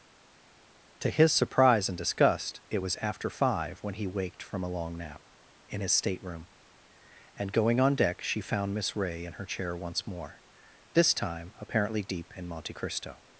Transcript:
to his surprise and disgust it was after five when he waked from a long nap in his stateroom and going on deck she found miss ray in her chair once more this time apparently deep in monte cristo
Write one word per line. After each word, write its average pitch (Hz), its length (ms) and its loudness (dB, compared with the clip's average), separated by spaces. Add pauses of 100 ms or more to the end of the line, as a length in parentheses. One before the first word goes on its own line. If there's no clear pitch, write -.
(1000)
to 113 100 2
his 156 200 6
surprise 120 580 4
and 90 80 -4
disgust 87 640 2 (100)
it 104 80 0
was 92 200 -2
after 107 320 -4
five 85 540 0
when 98 120 -6
he 104 120 -4
waked 92 340 -4
from 95 220 -6
a 90 60 -4
long 85 280 -4
nap 76 320 -12 (380)
in 101 140 -6
his 95 120 -2
stateroom 90 540 -4 (880)
and 98 160 -2
going 117 300 4
on 139 160 4
deck 92 240 2
she - 180 -4
found 101 340 -2
miss 101 220 -4
ray 87 300 -2
in 90 80 -8
her 98 120 -10
chair 87 300 -4
once 87 320 -6
more 85 360 -10 (500)
this 170 200 4
time 85 460 -4
apparently 107 440 0
deep 87 360 -6
in 90 100 -8
monte 82 280 -8
cristo - 480 -8 (180)